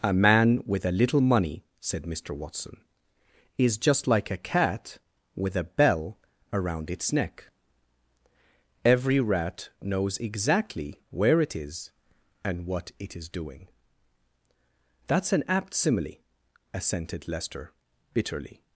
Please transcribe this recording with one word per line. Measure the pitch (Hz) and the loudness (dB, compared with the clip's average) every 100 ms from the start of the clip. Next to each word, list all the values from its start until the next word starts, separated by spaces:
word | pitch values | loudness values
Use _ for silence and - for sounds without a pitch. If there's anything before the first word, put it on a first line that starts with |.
"A | 104 | 2
man | 95 104 110 113 120 | 4 6 8 6 4
with | - 95 | 0 0
a | 90 | 0
little | 90 123 147 | 2 2 4
money," | 127 120 82 76 _ _ | 4 4 2 -4 _ _
said | - 87 82 | -6 -6 -6
Mister | 80 - | -8 -8
Watson, | 73 76 - - - _ _ _ _ _ _ _ - | -8 -8 -10 -12 -16 _ _ _ _ _ _ _ 2
"is | 123 107 | 2 4
just | 147 135 - | 2 2 2
like | 110 - | 0 0
a | 92 | -8
cat | - 175 123 104 - - _ _ _ | -2 0 0 -2 -10 -20 _ _ _
with | - 95 | -4 -2
a | 92 | -2
bell | 82 - 147 82 80 - _ _ _ | -2 4 4 4 -4 -12 _ _ _
around | 101 90 82 80 | -2 -2 -4 -6
its | 87 - | -6 -2
neck. | 147 95 - - _ _ _ _ _ _ _ _ _ _ _ _ _ | -2 -2 -8 -20 _ _ _ _ _ _ _ _ _ _ _ _ _
Every | 120 127 127 139 | 4 4 4 2
rat | 113 92 85 - - _ | 2 0 0 -8 -18 _
knows | 98 95 98 98 | -4 0 -2 -2
exactly | 110 107 110 185 214 - 73 - _ | -6 -2 2 2 0 -8 -10 -12 _
where | - 107 165 | 0 2 4
it | 156 | 0
is | 82 73 80 - _ _ _ _ _ | -4 -8 -12 -16 _ _ _ _ _
and | 101 87 | -6 -4
what | 87 90 - _ | -4 -6 -6 _
it | 98 | -12
is | 85 82 | -10 -10
doing." | 90 76 67 92 _ _ _ _ _ _ _ _ _ _ _ _ _ | -8 -10 -12 -20 _ _ _ _ _ _ _ _ _ _ _ _ _
"That's | - 156 - | -2 -2 2
an | 180 - | -2 0
apt | 190 - | -4 -2
simile," | - 165 104 73 - _ _ _ _ _ | -2 2 0 -2 -10 _ _ _ _ _
assented | 95 - 92 82 87 - | -6 -4 -4 -6 -8 -6
Lester, | 80 - 67 73 _ _ _ _ | -6 -6 -10 -14 _ _ _ _
bitterly. | - - 73 71 - _ | -4 -4 -6 -10 -18 _